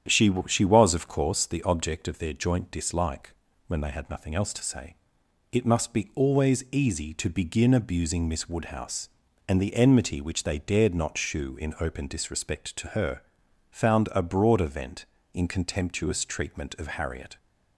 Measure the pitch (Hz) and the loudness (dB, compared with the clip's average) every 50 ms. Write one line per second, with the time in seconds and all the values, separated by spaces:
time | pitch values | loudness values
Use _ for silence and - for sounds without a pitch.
0 | _ - - - 113 104 92 92 87 - - - 107 87 104 113 113 87 82 85 | _ 0 4 4 6 4 4 2 -2 -2 0 0 4 8 8 8 8 8 4 0
1 | - - - - 71 78 101 - - - 87 82 - 95 87 82 - 82 78 - | -4 -4 -4 -2 -2 0 0 -2 -4 -4 -4 -4 0 0 0 0 0 -4 -6 -6
2 | - 90 76 - 85 78 73 - - 87 87 90 90 - - 78 - - - 87 | -6 -8 -8 -6 -6 -8 -6 -4 -2 0 0 0 -2 -6 -10 -8 -8 -4 -2 -2
3 | 90 78 67 - - - _ _ _ _ _ _ _ - 90 76 73 73 69 80 | -2 -2 -4 -8 -14 -20 _ _ _ _ _ _ _ -6 -4 -4 -2 -4 -6 -8
4 | - - - - - 76 71 95 104 - - - - - - - 65 - - _ | -8 -10 -12 -10 -8 -6 -4 -2 -2 -4 -6 -8 -8 -8 -8 -10 -14 -16 -20 _
5 | _ _ _ _ _ _ _ _ _ _ - 123 - 117 117 117 - - - 117 | _ _ _ _ _ _ _ _ _ _ -2 0 2 4 2 2 2 -2 -2 -4
6 | 92 - _ 147 135 139 139 139 135 135 131 120 - - - 143 143 123 92 73 | -4 -2 _ 0 2 2 4 4 4 4 2 2 -2 -4 -2 0 2 2 0 -2
7 | 76 78 80 - - 95 82 95 90 80 - 113 117 123 131 127 - - 90 85 | -6 -8 -8 -4 -4 -2 -2 -2 -4 0 2 4 6 6 6 4 2 0 -2 0
8 | 85 76 92 87 82 80 80 80 - - 85 82 - - - - 62 - - - | 0 0 0 0 0 -2 -2 -4 -6 -6 -8 -8 -8 -8 -10 -12 -10 -10 -10 -12
9 | - _ _ _ _ _ _ _ _ - 95 92 98 104 - 117 120 135 135 120 | -12 _ _ _ _ _ _ _ _ 2 2 2 2 2 2 4 6 8 8 6
10 | - - - 71 71 80 80 - - 85 78 73 - - 101 104 113 104 87 87 | 4 2 -6 -6 -6 -6 -8 -4 -4 -4 -4 -4 -2 0 2 4 4 4 2 0
11 | 80 71 - - - - - 80 69 65 65 65 76 78 76 - 82 80 - - | -2 -2 -4 -6 -6 -4 -4 -4 -4 -6 -8 -6 -8 -8 -4 -4 -6 -4 -4 -6
12 | 73 67 - 78 - - - - - - 78 - _ - - - - 80 - 110 | -10 -8 -8 -8 -8 -8 -8 -8 -6 -6 -8 -8 _ -14 -12 -12 -14 -6 -4 -2
13 | 95 69 65 - _ _ _ _ _ _ _ _ _ _ _ - - 113 110 110 | -2 -2 -4 -8 _ _ _ _ _ _ _ _ _ _ _ 0 2 4 4 4
14 | 107 - - 101 87 87 92 95 107 113 117 95 87 73 67 76 65 62 - - | 2 2 0 -2 -2 0 2 2 4 4 4 4 2 -2 -4 -8 -10 -10 -12 -16
15 | - _ _ _ _ _ _ 90 90 87 - 92 85 - - 98 90 85 - - | -18 _ _ _ _ _ _ -2 -2 -2 -2 -4 -4 -2 -2 -2 -4 -2 -4 -4
16 | 82 78 - - - - - - 80 69 _ - 73 67 - - 80 71 - - | -4 -4 -2 -4 -6 -6 -4 -6 -6 -6 _ -10 -10 -10 -10 -10 -10 -10 -6 -6
17 | 78 65 64 65 65 - - _ _ _ _ _ _ _ _ | -6 -6 -8 -12 -14 -16 -20 _ _ _ _ _ _ _ _